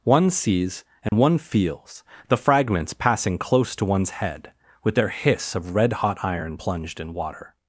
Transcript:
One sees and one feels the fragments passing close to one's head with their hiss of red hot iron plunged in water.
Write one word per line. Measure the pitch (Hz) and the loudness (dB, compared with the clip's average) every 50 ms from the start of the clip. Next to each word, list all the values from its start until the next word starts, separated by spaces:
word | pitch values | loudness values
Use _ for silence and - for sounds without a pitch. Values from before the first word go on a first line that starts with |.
| _ | _
One | 113 127 156 185 185 | 6 6 6 6 4
sees | 175 - - - 95 90 90 92 - - _ _ _ _ - | 2 0 0 2 2 2 0 -2 -6 -10 _ _ _ _ -4
and | 107 107 110 | 0 2 4
one | 127 151 170 | 4 4 4
feels | 156 - - - 110 92 82 71 - _ - - - _ _ - - - | 0 -2 0 0 2 2 2 -2 -6 _ -20 -20 -20 _ _ -20 -20 -2
the | _ 131 | _ -2
fragments | - - - 139 139 139 113 101 85 78 - | 2 4 2 4 4 2 2 0 -2 -2 -6
passing | - _ - 123 113 - - 104 90 | -8 _ 2 2 2 2 0 -2 -2
close | 85 - - 127 127 123 - - | -4 -2 0 2 2 2 0 -4
to | - 107 | -4 -2
one's | 95 98 98 95 - - - | 0 0 0 0 -2 -4 -6
head | 104 90 73 - - - _ _ _ _ _ _ _ | -6 -6 -6 -10 -16 -20 _ _ _ _ _ _ _
with | 110 107 | 0 0
their | 131 110 98 | 0 0 0
hiss | - - - 147 120 - - - - | -4 0 0 0 0 0 -4 -6 -6
of | 95 87 90 87 | -6 -6 -2 0
red | 104 113 - - | 2 2 2 2
hot | - - 101 98 - - | 0 -2 -2 -2 -2 -4
iron | 95 90 85 82 82 78 | -4 -4 -4 -6 -8 -10
plunged | - - 98 90 85 80 80 - - | -6 -6 -4 -4 -4 -6 -8 -10 -10
in | 82 82 82 | -12 -10 -8
water. | 85 80 78 76 - - - _ _ _ | -8 -8 -8 -8 -12 -18 -20 _ _ _